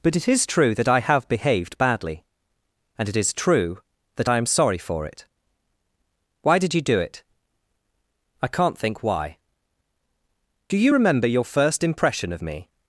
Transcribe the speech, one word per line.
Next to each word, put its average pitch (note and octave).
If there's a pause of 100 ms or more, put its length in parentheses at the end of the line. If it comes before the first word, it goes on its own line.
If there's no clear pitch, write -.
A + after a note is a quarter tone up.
But E3
it E3+
is B3
true C3
that A#2
I B2+
have C3+
behaved A2
badly; G#2+ (760)
and A2
it G2+
is G#2
true F#2+ (360)
that B2
I A#2+
am A#2
sorry A#2
for D#2+
it." - (1160)
"Why E3+
did F3+
you E3
do A#2+
it? - (1160)
I -
can't F3
think A2
why." D#2 (1300)
"Do G3
you B3+
remember E3
your A#2+
first D3
impression D#3
of E2+
me?" D#2 (200)